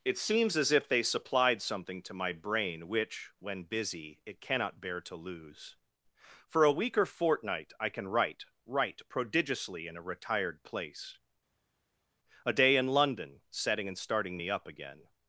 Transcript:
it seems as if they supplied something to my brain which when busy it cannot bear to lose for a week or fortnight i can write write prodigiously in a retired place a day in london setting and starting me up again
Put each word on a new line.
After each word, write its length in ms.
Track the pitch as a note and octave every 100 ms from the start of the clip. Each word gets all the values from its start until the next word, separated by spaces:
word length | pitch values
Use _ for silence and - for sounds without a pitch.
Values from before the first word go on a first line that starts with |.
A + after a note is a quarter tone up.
it 140 | C3 B2
seems 400 | - A3 A3+ D#3+
as 140 | C3+
if 180 | D3 -
they 140 | B2
supplied 580 | A2+ A#2+ - B2+ B2+ A2+
something 400 | - G2+ F2+ F#2
to 100 | -
my 200 | F#2+ F#2
brain 540 | E2+ G2 A2 G2 E2 E2
which 420 | A2 A2 - - _
when 260 | G2 G2
busy 580 | E2 A2+ F#2 E2+ D#2 D2+
it 160 | - F#2+
cannot 400 | - C3 G2+ -
bear 180 | F#2+ F2
to 140 | -
lose 600 | E2+ E2+ E2+ D#2 D2+ - - _ _ _ _ - - _
for 140 | D#3+
a 80 | D3+
week 260 | C#3+ A#3+ A3+
or 80 |
fortnight 680 | E3 - E3+ D3+ G#2 E2+ D#2+ -
i 100 | A2
can 180 | A#2 F#2+
write 380 | A2+ F2+ - - _
write 360 | - C3+ A2+ - -
prodigiously 760 | C3 A#2 D#3+ C#3+ B2+ - F2+
in 120 | E2 E2+
a 40 |
retired 640 | F2 F2 - G#2+ F#2 D#2
place 560 | - G#2+ D#2+ - - - _ _ _ _ _ _ _ _ _ _ _ - B2
a 80 |
day 240 | G#2+ C3 C3+
in 100 | C3
london 540 | C#3 C#3+ G2+ D2+ C#2+ _
setting 380 | - A#2+ G#2+ G2
and 100 | F#2
starting 400 | - A2 F#2+
me 160 | F2+ F2
up 160 | G2 -
again 360 | D#2 C#2 C#2+ E2 _